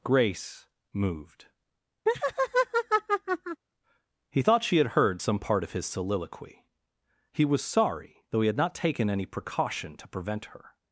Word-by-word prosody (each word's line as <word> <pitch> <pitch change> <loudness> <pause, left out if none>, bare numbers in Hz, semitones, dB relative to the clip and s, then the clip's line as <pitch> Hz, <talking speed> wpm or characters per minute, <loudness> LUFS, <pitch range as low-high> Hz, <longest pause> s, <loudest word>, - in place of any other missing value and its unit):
Grace 120 -9 +1 0.3
moved. 90 -7 -4 2.8
He - - +2
thought 230 +1 +5
she 205 -7 +3
had 150 - +5
heard 90 -3 +3
some 105 -2 0
part 100 -2 0
of 85 - -6
his - - -4
soliloquy. 95 -2 -5 0.6
He 150 - +2
was 145 -1 +2
sorry, - - 0
though 110 - +1
he 110 - +3
had 110 0 +2
not 175 +1 +1
taken 140 - 0
any 100 -2 -2
precaution - - -4
to - - -16
prevent 105 +3 -6
her. - - -21
105 Hz, 135 wpm, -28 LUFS, 95-140 Hz, 2.8 s, thought